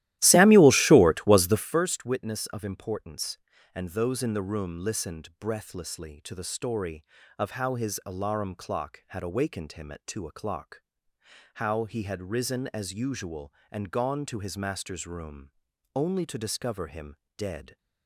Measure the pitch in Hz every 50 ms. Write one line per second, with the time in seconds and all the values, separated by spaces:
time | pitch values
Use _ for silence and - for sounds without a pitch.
0 | _ _ _ _ - - - 175 190 214 214 208 160 135 120 - - - - 123
1 | 90 82 78 - - 101 104 95 87 87 107 - - - - 165 180 180 - -
2 | - 120 127 - - 110 107 - - - - 104 101 101 95 - - 113 107 -
3 | _ 82 76 - - - - _ _ _ _ _ - _ _ 92 92 87 82 107
4 | 113 127 131 123 127 117 107 104 95 95 107 107 98 87 85 85 92 107 110 -
5 | - 98 82 80 78 - 82 _ 101 107 110 107 - - - 90 80 - - -
6 | 85 80 73 76 _ - - 90 87 - - - - 123 117 107 95 85 80 76
7 | _ _ _ - - - - - 107 98 - 131 131 131 131 120 117 107 92 -
8 | _ 101 92 92 98 104 107 107 104 95 90 - - - 101 82 73 73 - -
9 | _ _ - 92 87 87 87 117 147 156 - 98 80 73 - - 76 73 73 -
10 | _ - - 107 82 76 _ - - 107 92 73 - _ - - _ _ _ _
11 | _ _ _ _ _ _ - - - _ _ - 113 107 107 113 113 107 - 113
12 | 101 98 98 90 92 92 110 123 123 123 127 123 131 - - 107 101 87 92 104
13 | 123 139 131 - 101 87 80 76 71 71 _ _ _ _ - 107 101 90 - 123
14 | 123 131 139 147 147 - - 104 98 98 85 101 98 98 95 - - - 95 82
15 | - 87 85 87 80 76 73 71 71 73 _ _ _ _ _ _ _ _ _ 135
16 | 151 180 190 185 170 - - 117 110 104 - - - 120 110 95 85 73 69 80
17 | 76 73 73 _ _ _ _ - 104 98 85 73 64 64 65 _ _ _ _ _
18 | _